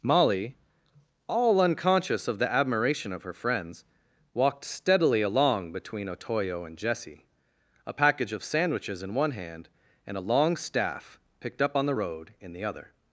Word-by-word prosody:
Molly, 105 +8 +3 0.7
all 225 -4 +4
unconscious 185 +1 +2
of 105 - -2
the - - +1
admiration 130 -3 +1
of 90 - -8
her 90 - -8
friends, 95 -5 -3 0.5
walked 140 +3 +1
steadily 180 - +3
along 105 -4 +2
between 100 +3 -8
Otoyo 90 -2 -4
and 80 0 -14
Jessie, - - -5 0.6
a - - -8
package 145 -6 +3
of 105 - -6
sandwiches 155 - -1
in 95 +1 -7
one 145 +4 +1
hand 85 - -10 0.4
and 100 - -8
a 95 - -4
long 145 - +3
staff, - - -4 0.2
picked - - -7
up 140 0 +2
on 140 0 +2
the 140 - +1
road, 80 -11 -5
in 90 -4 -14
the 90 +5 -9
other. 105 -3 -7
115 Hz, 160 wpm, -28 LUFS, 95-145 Hz, 0.7 s, all